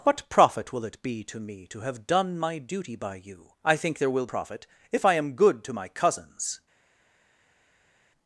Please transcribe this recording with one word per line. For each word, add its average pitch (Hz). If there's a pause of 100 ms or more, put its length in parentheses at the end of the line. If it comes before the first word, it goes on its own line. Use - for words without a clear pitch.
What 285
profit -
will 123
it 104
be 117
to -
me 104
to 110
have 120
done 180
my 165
duty 143
by 98
you? 92 (120)
I 156
think 151
there 139
will 127
profit 104 (240)
if -
I 190
am 147
good 143
to -
my 95
cousins." - (1700)